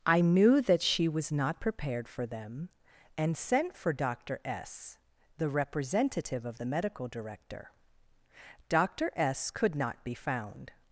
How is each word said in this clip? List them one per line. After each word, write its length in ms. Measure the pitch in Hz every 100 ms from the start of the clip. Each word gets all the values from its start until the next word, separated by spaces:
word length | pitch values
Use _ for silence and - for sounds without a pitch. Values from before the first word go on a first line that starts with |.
I 160 | - 170
knew 400 | 170 180 214 277
that 200 | 240 170
she 260 | - - 165
was 240 | 156 151
not 300 | 147 139 165
prepared 460 | - - 147 120 117
for 180 | -
them, 440 | 117 113 107 123 175 _ _ - - -
and 180 | 156 160
sent 400 | - 254 349 -
for 160 | 175
Doctor 480 | 139 135 120 - 131 -
S, 520 | 104 - - - - _ _ _ -
the 120 | 156
representative 960 | 143 139 151 131 196 269 - - 127 120
of 140 | 113
the 80 | 123
Medical 420 | 151 202 - 127
Director. 640 | 120 110 104 _ - - _ _ _ _ _ _ - - - -
Doctor 440 | 160 185 - 330 -
S 340 | 143 131 -
could 240 | - 214
not 300 | 151 123 -
be 100 | 123
found. 580 | 120 - 127 107 135 127 - _